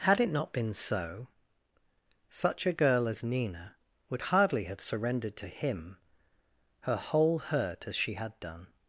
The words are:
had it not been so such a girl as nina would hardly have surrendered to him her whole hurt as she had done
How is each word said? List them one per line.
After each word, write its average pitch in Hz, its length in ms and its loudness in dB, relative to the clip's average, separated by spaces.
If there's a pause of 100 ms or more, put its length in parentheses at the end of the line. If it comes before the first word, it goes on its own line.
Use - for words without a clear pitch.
had 196 180 4
it 240 100 2
not 151 220 0
been 113 220 0
so 95 540 -2 (1040)
such - 340 -2
a 180 80 2
girl 127 340 4
as 113 140 -2
nina 110 540 -4 (340)
would 123 120 -4 (120)
hardly 180 300 4
have 92 180 -6
surrendered 113 560 -2
to 101 100 -10
him 92 520 -4 (800)
her 123 140 0
whole 156 420 2
hurt 110 500 -2
as 101 80 -6
she - 200 -4
had 107 260 -8
done 85 280 -12 (220)